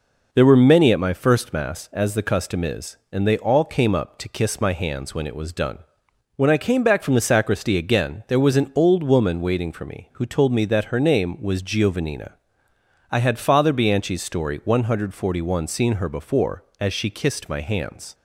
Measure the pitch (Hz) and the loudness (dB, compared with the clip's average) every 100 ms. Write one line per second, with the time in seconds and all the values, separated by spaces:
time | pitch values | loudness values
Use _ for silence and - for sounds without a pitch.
0 | _ _ _ - 131 131 127 165 147 85 | _ _ _ 4 8 8 8 8 6 4
1 | 92 - 131 120 - 80 67 80 - 98 | 0 0 2 2 0 -6 -6 -8 -10 -4
2 | 104 107 101 98 - 92 82 57 - - | -2 -2 -2 -4 -2 -4 -4 -6 -12 -18
3 | _ 98 101 107 110 135 160 - 117 90 | _ -2 0 0 2 2 2 0 2 0
4 | - - - - 110 - 101 87 87 69 | -4 -12 -16 -4 -4 0 -2 -2 -4 -6
5 | 69 82 76 65 82 90 73 52 - _ | -8 -8 -8 -8 -10 -6 -6 -6 -20 _
6 | _ _ _ - 139 156 - 262 226 202 | _ _ _ -2 0 2 0 0 2 0
7 | - 127 - 117 107 101 - 92 85 110 | 2 0 4 2 2 -2 0 -2 0 0
8 | 71 85 - 127 139 135 139 - 170 180 | 0 -8 -2 2 2 2 0 2 2 2
9 | 143 131 101 85 90 92 85 - - - | 2 2 2 -2 -2 -2 -4 -8 -14 -14
10 | - - 123 - 135 117 104 110 101 120 | -20 -10 -6 0 0 2 0 0 0 -2
11 | 156 127 87 90 98 95 95 107 101 90 | 2 0 -2 -4 -4 -4 -2 0 0 0
12 | 80 67 52 _ _ _ _ _ _ _ | -6 -8 -14 _ _ _ _ _ _ _
13 | _ 120 123 117 - 143 151 127 110 101 | _ 0 0 0 2 2 2 2 2 0
14 | - 90 - 87 76 73 101 120 113 110 | -2 -8 -6 -4 -4 -4 -2 0 0 -2
15 | 101 - 98 90 85 90 80 - 120 101 | -4 -4 -4 -2 -2 -4 -4 -2 -2 0
16 | 87 71 - 135 69 - _ _ 101 - | -4 -8 -2 -2 0 -4 _ _ -6 -4
17 | 107 - 147 - - 73 76 104 62 - | -6 -4 -4 -4 -8 -8 -4 -4 -6 -12
18 | - - | -20 -20